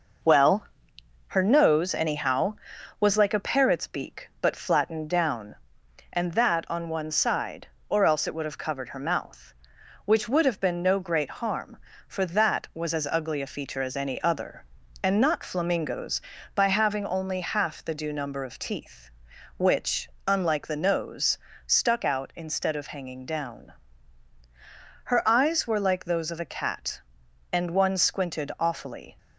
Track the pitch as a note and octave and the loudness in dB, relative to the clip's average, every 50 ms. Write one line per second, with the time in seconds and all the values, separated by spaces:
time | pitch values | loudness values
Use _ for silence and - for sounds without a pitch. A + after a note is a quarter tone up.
0 | _ _ _ _ _ D#3+ D#3 C#3+ C#3 D3+ F#3 G#3+ - - _ _ _ _ _ - | _ _ _ _ _ 6 6 8 8 6 6 4 -2 -12 _ _ _ _ _ -20
1 | _ - - - - _ - F#3+ F#3 G3+ B3+ D4+ A#3+ E3 D3+ D#3 E3+ F#3 - - | _ -20 -20 -20 -20 _ 0 2 4 6 6 6 6 6 6 4 2 -2 -2 -2
2 | E3 D#3+ D3+ C#3+ - C3+ C3 C3 D#3 G#3 G#3+ - - - - - - - - _ | -2 -2 -2 -2 0 0 0 2 0 -2 -4 -8 -18 -18 -18 -18 -18 -20 -4 _
3 | G#3 G#3 F#3+ G#3 G#3 G3+ - G#3 - - - C4+ C4+ A#3 F3+ - - - - C#3+ | 2 2 4 4 4 4 2 -2 -2 0 2 2 4 4 2 0 -2 -8 -6 -8
4 | C3+ - _ - - - _ - - E3 - - - - E3+ D3+ C#3 - D#3+ D#3+ | -8 -8 _ -18 -18 -18 _ 0 0 0 0 -2 -2 2 2 2 2 0 -4 -6
5 | D#3 D3+ F3 F3 E3+ D3+ B2+ A2+ G#2 G#2 - - - _ _ - _ - _ - | -2 0 0 2 2 2 0 -4 -6 -12 -16 -20 -20 _ _ -20 _ -20 _ -20
6 | _ - - F3 F3+ F3 E3 G#3+ A#3+ G#3+ E3+ E3 - - E3 E3+ E3+ E3 D#3+ D#3+ | _ -6 -4 -2 -2 0 2 2 2 4 2 0 -2 -4 -4 -4 -2 -2 -4 -4
7 | D#3 D#3 D3+ - - B3 G3 D3+ A#2 G2+ D#2 E2 - - _ _ - - - G#3 | -4 -2 -2 0 0 0 0 0 -2 -4 -8 -12 -16 -20 _ _ -6 -2 2 4
8 | G3+ E3 D#3 D3+ - F#3 - D#3+ D#3 D3+ - - - D#3+ D3 C3 B2+ A#2+ - C3 | 4 4 4 2 0 -4 -4 -4 -6 -6 -6 -6 -4 -4 -4 -4 -6 -8 -8 -6
9 | C#3 D#3+ F#3 C#3+ - - - - - - - - - - - - - - - - | -2 0 -2 -2 -2 -6 -18 -20 -20 -20 -20 -20 -20 -20 -20 -20 -20 -20 -20 -12
10 | - - A3 A3 - - A#3+ D#4 D#4 C#4 G3+ - - F3+ F3 F3 F3 F#3 G3 G3 | 2 2 2 2 2 2 2 4 4 4 0 2 0 0 0 2 2 2 2 2
11 | F3 F3 E3+ D#3 D3 - - - A#3 A3+ E3+ B2 D2 - - - - - - - | 0 0 0 0 0 -2 -6 -6 -4 -2 -2 -4 -6 -8 -16 -20 -20 -20 -20 -20
12 | - _ - - F#3+ E3 E3+ G3+ A3 G3+ D3 - - - _ E3 E3 D#3+ E3 D#3+ | -20 _ -4 -4 -2 0 2 2 2 2 0 -2 -4 -8 _ -6 -4 -2 -2 -2
13 | C#3+ - - E3 D#3+ D#3+ D#3 C#3+ C#3 - - D3 C#3 - - C3+ C3 B2+ C3 C#3 | -2 0 -2 -2 -2 -2 -4 -4 -4 -6 -8 -10 -8 -6 -4 -4 -4 -4 -4 -4
14 | C#3 C#3 B2+ - - E3+ D#3+ - - - - - - - - - - - - - | -4 -4 -4 0 0 0 0 0 -6 -12 -12 -18 -20 -20 -20 -20 -20 -20 -12 -2
15 | - F#3+ G3 G#3 A#3+ D4 E4+ - - - - F3+ E3+ E3+ F3 E3+ D#3 C3+ B2 A#2 | 0 0 2 4 2 2 0 -2 -6 -6 -4 -2 0 0 0 0 -2 -4 -4 -6
16 | A2 - - - - - - - - - - - G3 G3 G3 G#3 A3 G#3 G3 G#3 | -6 -8 -8 -8 -10 -12 -18 -18 -20 -6 0 0 2 2 2 2 0 0 0 -2
17 | G3+ - F#3+ F#3+ F#3 F#3+ F#3 F#3 F3+ - - G#3+ F#3+ D#3 - - - E3 D#3+ D3+ | -4 -2 -2 -2 -2 -2 -4 -4 -4 -4 -2 -2 -2 -2 -4 -6 -6 -6 -6 -4
18 | D#3 D3+ D3 D3 C#3+ C#3+ C3+ C#3 C3+ B2 - - - - G#3+ D3+ - - - - | -4 -4 -2 -4 -4 -4 -4 -6 -6 -6 -8 -10 -8 -6 -6 -6 -8 -12 -20 -20
19 | - - - - - - - - - - - - F3+ F#3 D3+ - - - - - | -20 -20 -20 -20 -20 -20 -20 -20 -20 -20 -6 2 2 4 4 2 0 -4 -4 -6
20 | - - - - - F#3+ G3+ G3 F3+ E3 D#3 D3 - - D#3 D3 E3 G3 F#3 B2 | -6 -10 -18 -6 0 0 0 2 2 0 0 0 -2 -4 -4 0 2 2 2 0
21 | G#2+ A2+ - - - - - - - - - - - - - - - A#3 A#3 A#3 | -2 -6 -8 -4 -2 -2 -2 -4 -8 -20 -20 -20 -6 -2 -2 0 2 0 0 2
22 | - D3+ C#3 C3 C3+ - - C#3 D#3+ D#3 - - - E3 D3 D3+ C#3+ - - C#3+ | 0 0 0 0 -4 -6 -10 -10 -8 -8 -6 -2 -2 -2 -2 -2 -6 -8 -10 -10
23 | C3+ B2+ B2+ B2+ B2+ C3 D#3+ D#3 C#3 B2 A2+ A#2 B2+ B2 - - - - - - | -10 -10 -10 -10 -6 -4 -4 -4 -4 -6 -10 -14 -18 -20 -20 -20 -20 -20 -20 -20
24 | - - - - - - - - - - - - - - - - - - - - | -20 -20 -20 -20 -20 -20 -20 -20 -20 -20 -20 -20 -20 -20 -20 -20 -20 -20 -20 -18
25 | - - B3 A#3+ - - A3+ B3 C#4 D#4 E4 D#4+ - A#3+ A3 G#3 G3+ F#3+ F#3 F#3 | -2 0 2 4 4 6 6 6 4 4 2 -2 -2 0 0 2 2 2 0 0
26 | - F3 E3+ E3+ D#3+ D3+ E3+ D#3 E3+ _ - - D3 B2 E2+ - - - - - | 0 -2 0 0 0 -4 -4 -6 -6 _ -6 -4 -4 -4 -4 -4 -8 -10 -10 -10
27 | _ _ - - - - _ _ _ _ - F3 F3+ E3+ E3+ F#3+ F#3+ F#3+ F#3+ F#3 | _ _ -20 -20 -20 -20 _ _ _ _ -2 -2 0 2 2 2 2 2 2 0
28 | - - - - F#3 F3 - D#3+ C#3+ C#3 - - - E3+ D#3+ - - B2+ B2 E2+ | 0 0 0 -2 -2 -2 -2 -6 -6 -6 -4 -2 -2 -2 -2 -4 -10 -10 -12 -12
29 | B1 - - _ _ _ _ | -14 -18 -20 _ _ _ _